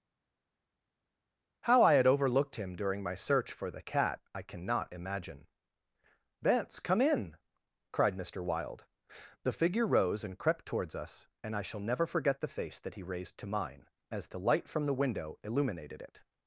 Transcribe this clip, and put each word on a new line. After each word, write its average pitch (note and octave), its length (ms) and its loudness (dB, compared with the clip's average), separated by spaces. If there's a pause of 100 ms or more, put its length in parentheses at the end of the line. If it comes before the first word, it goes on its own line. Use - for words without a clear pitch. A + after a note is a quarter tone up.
(1600)
How B3 180 8
I E3 100 8
had B2+ 140 8
overlooked C3+ 480 4
him F#2 200 -4
during G2 280 0
my F#2 100 -2
search B2+ 400 0
for F#2+ 160 -6
the E2 140 -10
cat, B2 500 0
I G2 120 -8
cannot G2 480 -4
imagine. F2+ 560 -8 (920)
"Vance, A3 380 0
come G3 240 2
in," D3+ 340 0 (540)
cried G#2+ 260 2
Mister F#2 280 -6
Wilde. D#2+ 420 -4 (560)
The B2+ 100 2
figure F#3 360 2
rose G#2 340 4
and F#2 160 -8
crept - 280 0
towards F#2+ 280 -4
us, - 320 -8 (160)
and A2 140 -6
I G#2 60 -4
shall G2+ 180 -6
never B2 260 0
forget C#3+ 360 -2
the C#3 120 -6
face E2+ 240 -4
that F#2 160 -10
he G2+ 80 -10
raised F2+ 360 -8
to G#2 100 -8
mine, E2 400 -6 (240)
as G#2 160 -6
the F#2+ 100 -10
light G2+ 300 2
from D3+ 180 -2
the C3+ 140 -2
window F#2 420 -2
illuminated F#2+ 580 -2
it. - 220 -14 (240)